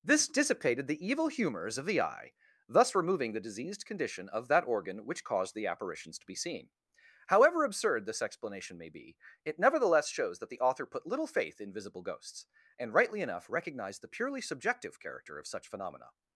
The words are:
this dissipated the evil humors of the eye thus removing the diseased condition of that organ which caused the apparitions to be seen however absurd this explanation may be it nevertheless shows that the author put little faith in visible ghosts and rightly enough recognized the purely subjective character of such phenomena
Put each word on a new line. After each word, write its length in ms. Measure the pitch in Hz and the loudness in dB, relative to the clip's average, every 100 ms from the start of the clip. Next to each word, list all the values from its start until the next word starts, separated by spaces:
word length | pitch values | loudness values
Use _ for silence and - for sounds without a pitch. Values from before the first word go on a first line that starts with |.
this 240 | - 302 - | 6 4 6
dissipated 600 | 262 294 - 139 120 135 | 2 2 2 2 2 0
the 160 | 151 | -2
evil 220 | 180 277 320 | -2 0 0
humors 500 | 320 180 95 95 110 | 0 -2 0 -4 -4
of 80 | |
the 160 | 160 170 | -2 0
eye 320 | 82 62 - _ _ _ - | 0 -2 -14 _ _ _ 4
thus 280 | 123 247 | 6 6
removing 380 | 196 170 185 117 | 4 2 0 0
the 60 | 110 | -2
diseased 460 | 107 101 160 202 | -6 -8 -8 -8
condition 440 | - 202 120 - 95 | -10 -4 -4 -4 -6
of 180 | 110 123 | -6 4
that 180 | 156 | 4
organ 400 | 131 110 92 92 | 4 -2 -2 -8
which 180 | 110 135 | -8 -8
caused 300 | - 101 95 | -2 -2 -2
the 140 | 107 98 | -4 -4
apparitions 500 | 85 95 78 82 - | -4 -6 -6 -12 -16
to 80 | |
be 80 | - | -12
seen 380 | 92 175 120 - _ _ _ - _ - | -8 -8 -8 -14 _ _ _ -20 _ 4
however 360 | 196 294 349 | 8 8 6
absurd 440 | 285 190 214 120 98 | 0 0 0 0 -2
this 140 | 110 | -4
explanation 580 | 110 - 110 98 - 87 | -4 -4 -10 -8 -12 -12
may 100 | 82 | -14
be 300 | 76 - _ - - | -14 -20 _ -20 -10
it 140 | 156 160 | -10 4
nevertheless 500 | 226 302 220 160 - | 4 6 4 4 4
shows 300 | - 107 90 | -2 -4 -4
that 100 | 110 | -12
the 100 | 123 | 2
author 280 | 127 131 131 | 2 2 -6
put 180 | 123 | -8
little 220 | 165 262 320 | -6 -4 0
faith 340 | - 87 - | 0 -2 -6
in 100 | 101 | -10
visible 300 | 95 98 90 | -8 -10 -8
ghosts 460 | 90 85 - - - _ _ - | -8 -8 -12 -18 -20 _ _ -10
and 160 | 117 | 2
rightly 260 | 131 240 208 | 4 2 0
enough 260 | 143 87 - | -4 -4 -4
recognized 540 | 131 175 131 98 101 | -4 -4 -8 -8 -10
the 60 | - | -14
purely 340 | - 254 269 | -6 -4 -4
subjective 580 | - 139 214 247 87 - | -8 -4 -2 -2 -8 -10
character 380 | - 65 - 73 | -12 -12 -12 -12
of 80 | |
such 220 | - 101 - | -10 -10 -10
phenomena 400 | 101 95 67 60 _ _ | -8 -8 -10 -20 _ _